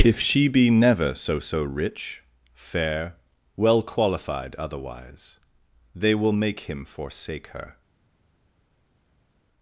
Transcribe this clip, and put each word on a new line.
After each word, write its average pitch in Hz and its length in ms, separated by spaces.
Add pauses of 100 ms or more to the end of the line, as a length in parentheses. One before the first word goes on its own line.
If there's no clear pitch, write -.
If 117 160
she 143 280
be 127 240
never 113 420
so 76 260
so 78 220
rich, 71 600 (320)
fair, 80 640 (380)
well 113 280
qualified 80 720
otherwise, 67 840 (580)
they 107 200
will 107 180
make 104 280
him 69 240
forsake - 640
her. - 260 (1900)